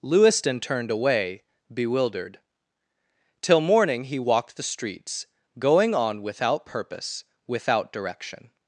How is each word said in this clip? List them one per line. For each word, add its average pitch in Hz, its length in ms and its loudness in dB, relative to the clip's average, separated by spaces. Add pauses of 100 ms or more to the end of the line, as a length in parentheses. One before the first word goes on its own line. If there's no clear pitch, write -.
Lewiston 160 560 4
turned 120 300 -4
away, 110 540 0 (300)
bewildered. 117 640 -2 (1000)
Till 165 200 4
morning 160 440 2
he 135 140 -6
walked 120 380 0
the 147 60 -10
streets, - 640 -10 (300)
going 175 380 4
on 110 260 -2
without 117 440 -4
purpose, - 580 -10 (240)
without 117 460 -2
direction. - 560 -10 (180)